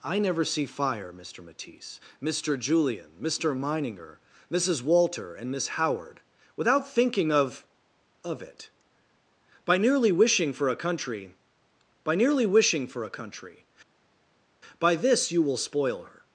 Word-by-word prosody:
I 185 - -2
never 180 -5 +1
see 150 -1 -1
fire, 115 -11 -4
Mister 90 0 -15
Matisse, 85 -1 -14 0.2
Mister 150 0 -2
Julian, 130 - 0
Mister 160 +1 -1
Meininger, 135 - -5 0.3
Missus 175 -4 0
Walter 175 +5 +1
and 125 +2 -8
Miss 135 -2 -3
Howard 160 0 -3 0.3
without 275 +3 +2
thinking 240 - +1
of 140 -4 +1 0.6
of - - -7
it. - - -16 0.9
By 180 +1 +4
nearly 235 +1 +4
wishing 185 - +4
for 135 +1 -1
a 125 - -1
country 120 - -5 0.7
by 155 - 0
nearly 245 +3 +3
wishing 185 -10 +4
for 120 -2 -8
a 110 - -10
country, - - -14 1.1
by 170 0 +4
this 245 +2 +2
you 170 -1 +3
will 135 -5 -1
spoil 145 -2 -2
her. - - -24
155 Hz, 140 wpm, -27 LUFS, 130-180 Hz, 1.1 s, By